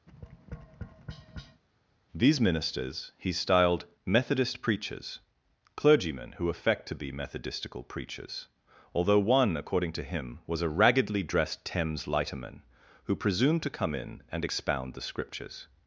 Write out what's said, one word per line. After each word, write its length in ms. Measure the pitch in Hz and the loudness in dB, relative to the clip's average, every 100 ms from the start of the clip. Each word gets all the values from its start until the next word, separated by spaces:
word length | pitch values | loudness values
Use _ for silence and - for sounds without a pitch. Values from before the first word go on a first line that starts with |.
| - - - - - - - - - - - - - - - _ _ _ _ _ _ | -20 -20 -20 -20 -14 -14 -14 -16 -16 -14 -16 -16 -16 -16 -16 _ _ _ _ _ _
These 280 | 80 123 147 | 4 4 6
ministers 720 | 104 80 - 69 64 - - _ | 4 4 0 -4 -6 -8 -14 _
he 140 | 92 | -4
styled 540 | 85 - 92 90 87 - _ | -4 4 6 6 4 -4 _
Methodist 600 | - 110 127 131 123 - | 2 2 2 0 0 -2
preachers, 580 | - 104 - - - - _ _ _ _ _ | -2 -2 -4 -10 -12 -14 _ _ _ _ _
"clergymen 600 | - 147 147 87 65 58 - | 2 6 6 2 -6 -10 -2
who 120 | 85 | -2
affect 400 | 80 - 104 - | 0 0 0 -4
to 80 | |
be 160 | 73 71 | -8 -6
methodistical 720 | 69 69 69 - - - - | -6 -8 -6 -8 -8 -8 -10
preachers," 640 | 65 - 62 - 50 - - _ _ - _ | -10 -10 -8 -10 -10 -14 -16 _ _ -20 _
although 260 | 85 90 104 | 0 4 4
one, 380 | 101 131 120 78 | 6 4 4 0
according 360 | - 90 85 | 0 0 0
to 100 | 80 | -4
him, 380 | 69 85 64 71 | -6 -6 -6 -12
was 160 | - 80 | -6 -2
a 80 | 82 | 0
"raggedly 540 | 80 110 123 104 104 | 4 4 4 0 -4
dressed 420 | 82 85 76 - | 0 0 0 -6
Thames 400 | - 87 80 78 | -6 -2 -2 -4
lighterman," 560 | - 73 76 71 55 73 _ _ - - | -2 -2 -2 -6 -10 -14 _ _ -20 -14
who 100 | - | -4
presumed 480 | 98 107 92 135 165 | 0 0 2 4 2
to 80 | 151 | -2
come 240 | - 92 | -2 -2
in 260 | 69 55 57 - | -2 -6 -12 -8
and 160 | 82 | -4
expound 520 | 80 - - 69 65 | -4 -2 -2 -2 -4
the 60 | 64 | -8
Scriptures. 680 | - - - - - - - _ | -8 -6 -6 -8 -12 -14 -18 _